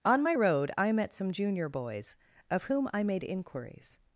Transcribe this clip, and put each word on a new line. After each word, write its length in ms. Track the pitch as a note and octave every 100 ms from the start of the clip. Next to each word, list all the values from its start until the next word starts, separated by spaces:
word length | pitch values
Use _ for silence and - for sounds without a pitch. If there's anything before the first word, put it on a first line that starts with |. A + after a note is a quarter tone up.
On 200 | - C4+
my 120 | D4+
road 400 | D#4+ G3+ C#3+ C#3+ -
I 160 | G3+
met 220 | A3 G#3+
some 160 | - F#3+
junior 400 | F#3 G3+ F#3+ D#3
boys, 460 | C#3 A#2+ G#2 - - _ - _
of 140 | F#3
whom 220 | - C#4 C4+
I 100 | G#3
made 200 | G#3 F#3+
inquiries. 760 | - F#3+ F3+ C3+ A#2+ - - - _